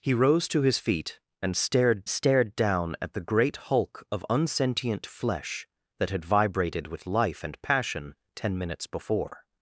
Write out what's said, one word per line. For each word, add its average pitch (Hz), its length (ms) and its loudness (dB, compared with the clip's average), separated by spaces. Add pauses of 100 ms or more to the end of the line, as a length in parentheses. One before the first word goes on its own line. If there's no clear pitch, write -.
He 131 140 0
rose 143 320 4
to 147 160 2
his 135 160 4
feet 85 400 -2 (240)
and 92 120 0
stared 120 520 2
stared 131 480 2
down 90 460 0
at - 120 -8
the 101 80 -4
great 113 360 0
hulk - 540 -2
of 95 200 -4
unsentient 127 760 0
flesh - 640 -6 (340)
that 95 100 0
had 90 140 -4
vibrated 90 640 2
with 80 180 -10
life 95 380 0
and 76 160 -10
passion 80 560 -4 (180)
ten 98 240 -2
minutes 85 280 -6
before. - 580 -4 (180)